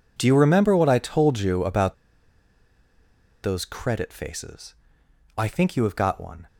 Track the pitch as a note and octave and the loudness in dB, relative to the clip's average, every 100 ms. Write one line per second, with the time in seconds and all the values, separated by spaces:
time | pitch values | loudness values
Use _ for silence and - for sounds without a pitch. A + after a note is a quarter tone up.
0 | _ - A#2+ C#3 D3 F3+ G#3 F#3 D3+ B2 | _ -2 2 4 6 4 4 4 4 2
1 | - D#3 D3+ A#2 G2 F2+ F2+ G#2 F#2+ _ | 0 0 0 0 -2 -2 -2 0 -2 _
2 | _ _ _ _ _ _ _ _ _ _ | _ _ _ _ _ _ _ _ _ _
3 | _ _ _ _ G2+ F#2 - - B2+ G#2+ | _ _ _ _ -4 -4 -6 -8 -6 -4
4 | - - D2+ - - - - _ _ _ | -6 -10 -12 -12 -16 -20 -20 _ _ _
5 | _ _ _ - A2 - F3+ - A2 - | _ _ _ -6 -6 -2 -2 0 -2 0
6 | F#2+ - F2 F2 F2 | -2 -2 -12 -18 -20